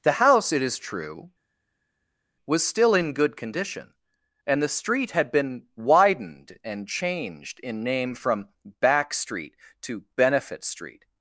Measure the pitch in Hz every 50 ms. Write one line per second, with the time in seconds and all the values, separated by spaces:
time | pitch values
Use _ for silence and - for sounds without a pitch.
0 | _ 147 - - 233 277 277 226 - - 165 139 131 127 - - - - - 90
1 | 78 76 78 82 - 180 _ _ _ _ _ _ _ _ _ _ _ _ _ _
2 | _ _ _ _ _ _ _ _ _ - 151 165 - - - 214 233 233 208 180
3 | 170 151 135 135 147 147 143 - 123 110 107 165 196 - - - - _ _ _
4 | _ _ _ _ _ _ _ _ _ - 139 143 147 147 - - - - 233 269
5 | 262 - - 170 143 127 - 147 139 135 127 120 _ _ _ - 113 123 156 175
6 | 196 208 190 139 104 82 73 67 69 - - _ - 113 104 101 101 101 - -
7 | 180 180 180 175 135 98 80 73 71 - - - - 127 113 110 113 123 131 127
8 | 127 127 123 - - 127 113 101 101 _ _ _ _ 104 101 _ - 127 143 147
9 | 147 - - - - - 120 90 78 69 _ _ - - _ _ - - 120 101
10 | _ _ _ - 127 131 143 135 - - - - - - - - 85 67 - _
11 | _ _ _ _